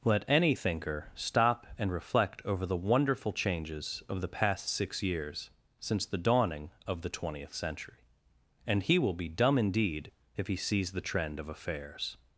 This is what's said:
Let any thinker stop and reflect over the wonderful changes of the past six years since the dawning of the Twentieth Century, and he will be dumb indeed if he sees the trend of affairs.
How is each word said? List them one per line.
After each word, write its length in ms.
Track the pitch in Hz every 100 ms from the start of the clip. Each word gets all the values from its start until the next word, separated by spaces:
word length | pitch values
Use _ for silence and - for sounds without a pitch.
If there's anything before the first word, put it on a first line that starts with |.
Let 220 | 117 104 -
any 280 | 147 175
thinker 580 | 123 95 82 80 76 -
stop 520 | - - 117 117 117 - -
and 140 | 101
reflect 500 | 87 - 120 98 -
over 200 | - 95
the 120 | 90 90
wonderful 560 | 98 127 139 131 107
changes 680 | - 104 87 78 78 - - -
of 120 | 95
the 80 | 87
past 400 | - 104 95 -
six 340 | - 98 -
years 480 | 95 85 73 71 - _ _ _
since 240 | - 104
the 120 | - 92
dawning 540 | 87 123 104 76 76 _ -
of 140 | 85
the 80 | -
Twentieth 440 | - 82 73 71
Century, 520 | - 82 78 - - _ _ _ _ _ _
and 180 | - 101
he 140 | 95 180
will 160 | 120
be 140 | 87 85
dumb 320 | 82 123 139
indeed 540 | 101 101 101 76 73 _ _ -
if 100 | 98
he 80 |
sees 380 | 92 - 101 90
the 80 | 92
trend 400 | - 92 78 76
of 80 | 76
affairs. 680 | 78 - 76 71 71 - - _